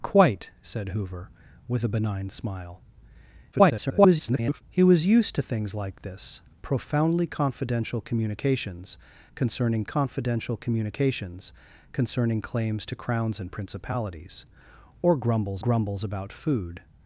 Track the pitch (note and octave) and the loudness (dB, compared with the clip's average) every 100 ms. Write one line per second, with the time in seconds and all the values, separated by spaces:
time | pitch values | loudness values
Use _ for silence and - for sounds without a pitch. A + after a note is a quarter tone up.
0 | - G3 E3 G2 - - - A#2 G2 G2 | 4 6 6 4 -10 -16 -10 -6 -4 -4
1 | F#2 F2+ F#2 - - - - B2 A2 G#2+ | -4 -8 -12 -18 -20 -20 -4 -2 0 0
2 | G#2+ G2 G2 - A2 F#2+ F2 F2 - - | -2 -2 -6 -6 -8 -8 -10 -16 -20 -20
3 | - - - - - - F#3+ A2+ - - | -20 -20 -20 -20 -8 6 6 6 2 6
4 | G3 D#3+ - A#2+ A#2 - - - F#3 F3 | 6 6 2 0 0 -4 -4 4 6 6
5 | F3 A3+ G#3+ - - A2+ G#2 G#2 G2 - | 6 4 4 -2 -2 -2 -2 -4 -6 -8
6 | G2 F#2+ - - - - - C3 - D3 | -12 -12 -12 -14 -18 -18 -4 -4 0 0
7 | D#3+ E3+ F3 - C#3+ - A#2 A#2+ A2+ A#2 | 2 2 -2 0 -2 -2 -2 -2 -2 -4
8 | - A#2 A2 G#2+ C#3 C3 G#2 F2 F#2+ - | -2 -2 0 0 0 0 -2 -10 -14 -16
9 | - - - - B2 - A#2+ A2+ G#2 D3 | -20 -20 -20 -2 -2 0 0 0 0 -2
10 | C3+ - A#2+ A#2 - A2+ - A2+ G#2+ - | -2 -2 -2 -2 -4 -6 -2 -2 -2 0
11 | C#3 B2 F#2+ F2+ - - - - _ - | 0 0 -8 -10 -16 -20 -20 -20 _ -4
12 | B2 - A#2 A2+ - A#2+ A2 G#2+ - - | -2 0 0 0 -2 -2 -2 -4 -6 -8
13 | - A#2 A2+ G#2+ F2+ - G2 F#2+ - B2 | -4 -2 -2 -4 -8 -8 -8 -10 -6 -4
14 | G#2 E2 F2 - - - - - - - | -4 -8 -12 -14 -14 -20 -20 -20 -20 0
15 | F3 D3+ A2+ A2+ G2+ F#2+ A#2+ A2+ G2+ G2+ | 2 2 2 2 0 -2 2 2 0 -4
16 | G#2 G2 G2 - D#3+ B2+ E2+ F2 - - | -4 -6 -8 -6 -2 -2 -2 -10 -18 -20